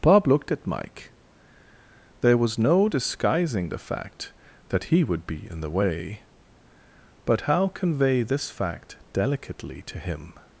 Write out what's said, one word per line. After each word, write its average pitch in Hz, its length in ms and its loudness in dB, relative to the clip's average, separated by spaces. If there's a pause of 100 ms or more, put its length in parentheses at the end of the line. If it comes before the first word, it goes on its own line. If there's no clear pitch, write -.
Bob 196 260 6
looked 143 240 2
at - 160 -4
Mike. - 460 -8 (1080)
There 120 160 6
was 117 200 0
no 170 320 4
disguising 123 800 -2
the - 80 -6
fact - 560 -10 (360)
that - 160 0
he 170 180 4
would 87 240 -2
be 76 220 -8
in 80 120 -8
the 78 80 -4
way; 87 540 -2 (1000)
but 113 180 2
how 175 260 2
convey 135 560 0
this 131 260 -4
fact - 480 -6 (160)
delicately 98 680 -4
to - 160 -12
him? 78 340 -8 (260)